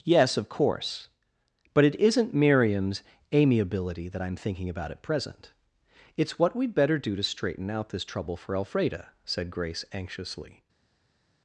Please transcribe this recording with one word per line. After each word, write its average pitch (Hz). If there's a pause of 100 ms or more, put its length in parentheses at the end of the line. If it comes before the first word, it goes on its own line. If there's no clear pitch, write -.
"Yes, 160
of 107
course, - (640)
but 147
it 147
isn't 220
Miriam's 113 (300)
amiability 95
that 90
I'm 90
thinking 92
about 82
at 71
present. - (680)
It's -
what 170
we'd 240
better 147
do 104
to 98
straighten 95
out 110
this 92
trouble 85
for -
Elfreda," 107 (160)
said 87
Grace 85
anxiously. - (800)